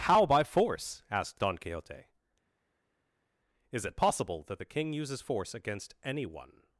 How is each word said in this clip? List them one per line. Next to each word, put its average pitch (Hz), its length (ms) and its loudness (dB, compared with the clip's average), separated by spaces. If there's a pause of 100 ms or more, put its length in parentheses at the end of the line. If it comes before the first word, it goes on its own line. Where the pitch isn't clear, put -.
"How 196 180 8
by 143 180 6
force?" - 680 0
asked 101 260 -2
Don 95 220 0
Quixote; 80 500 -10 (1600)
"is 110 100 -6
it - 140 -8
possible 92 460 0
that - 180 -10
the - 80 -12
king 156 260 -4
uses 139 300 -6
force 110 320 -4
against 104 480 -8
anyone?" 82 640 -10 (140)